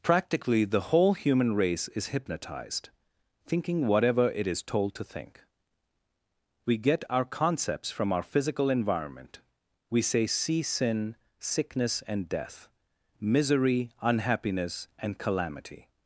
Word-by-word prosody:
Practically 160 - +3
the 105 +9 0
whole 185 +5 +7
human 130 - +2
race 90 -5 +1
is - - -4
hypnotized, - - -6 0.6
thinking 170 -1 -1
whatever 120 +3 +4
it 105 -1 -3
is 85 - -1
told 100 -2 -2
to - - -8
think. - - -14 1.2
We 120 -1 +3
get 145 +9 +2
our 125 0 +2
concepts 160 +5 -1
from 100 -2 -1
our 90 -1 0
physical 140 -1 0
environment, 80 - -2 0.5
we 115 0 +3
say, 115 0 +2
"See 160 +8 +1
sin, 110 -7 -1 0.2
sickness 125 -6 -1
and 100 -6 -4
death, - - -7 0.5
misery, 130 +1 +3
unhappiness 110 -6 -1
and 105 -3 -5
calamity." 90 -7 -5
120 Hz, 125 wpm, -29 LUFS, 105-140 Hz, 1.2 s, whole